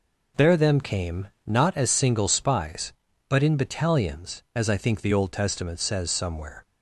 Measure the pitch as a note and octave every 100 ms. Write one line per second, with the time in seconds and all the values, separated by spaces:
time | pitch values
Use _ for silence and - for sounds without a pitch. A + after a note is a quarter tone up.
0 | _ _ _ - D3+ F3 D3+ C#3+ - G2+
1 | F2 F2 G2 _ - A2 E3+ - B2 -
2 | C3 A2+ G2 - - A#2+ D#2 - - _
3 | _ _ _ C3+ D3 D3+ - - D#3+ D#3+
4 | F2+ D2+ F2+ - _ A#2+ A2+ G2+ B2 G#2+
5 | G2+ G2+ G2 - G2+ - F2 E2+ - G2
6 | E2+ - F2+ D#2+ D2 - _ _